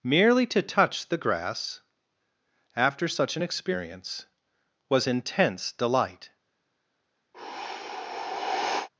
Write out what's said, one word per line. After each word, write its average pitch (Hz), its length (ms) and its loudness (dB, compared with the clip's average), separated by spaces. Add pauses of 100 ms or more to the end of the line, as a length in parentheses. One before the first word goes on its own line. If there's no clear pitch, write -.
Merely 226 440 6
to 208 160 2
touch - 460 2
the 165 80 0
grass 95 640 -4 (920)
after 139 320 0
such 147 300 0
an 170 60 -2
experience 92 880 -6 (600)
was 131 200 4
intense 123 680 0
delight. 117 580 0 (2750)